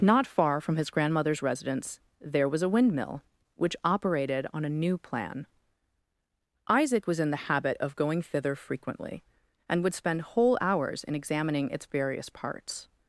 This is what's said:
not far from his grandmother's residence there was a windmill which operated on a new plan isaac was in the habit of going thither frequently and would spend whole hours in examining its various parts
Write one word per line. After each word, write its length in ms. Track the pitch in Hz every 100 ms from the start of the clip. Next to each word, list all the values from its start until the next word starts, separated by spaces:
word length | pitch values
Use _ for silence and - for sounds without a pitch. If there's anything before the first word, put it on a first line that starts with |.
not 220 | 196 240
far 340 | 269 - 156 143
from 180 | - 160
his 120 | 151
grandmother's 540 | 160 151 160 151 151
residence 560 | 139 123 135 135 - - _ _
there 300 | 156 143 139
was 140 | 156
a 60 | 185
windmill 520 | 220 247 143 71 - _ _ _
which 200 | - 170 -
operated 640 | 170 196 190 156 135 135 135
on 120 | 156
a 40 | 147
new 280 | 151 170 180
plan 480 | - 120 92 131 - _ _ _ _ _ _ _ _ _ _ _ -
isaac 380 | 233 302 233 -
was 140 | 165
in 120 | 156
the 40 | 147 -
habit 280 | 143 139 -
of 160 | 139 -
going 260 | 147 165
thither 340 | - 147 139 139
frequently 680 | - 135 - - - - _ _ _ _ -
and 160 | 170
would 100 | 180
spend 280 | - 175 165
whole 360 | 160 - 247 247
hours 420 | 180 190 131 -
in 120 | - 147
examining 540 | - 151 156 147 139
its 160 | 147 -
various 440 | 143 135 135 -
parts 580 | - 127 - - - - _